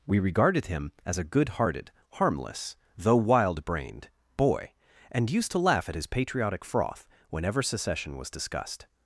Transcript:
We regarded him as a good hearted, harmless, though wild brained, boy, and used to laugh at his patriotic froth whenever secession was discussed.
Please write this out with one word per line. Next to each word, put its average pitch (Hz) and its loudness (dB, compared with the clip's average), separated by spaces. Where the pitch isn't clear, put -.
We 101 4
regarded 107 2
him 73 -4
as - -2
a 90 -2
good 135 2
hearted, 85 -2
harmless, 76 -2
though 107 6
wild 107 4
brained, 65 -6
boy, 131 0
and 120 0
used 220 -2
to 190 0
laugh 165 2
at 80 -6
his 80 -6
patriotic 113 -2
froth - -2
whenever 95 0
secession 80 -4
was 64 -10
discussed. - -8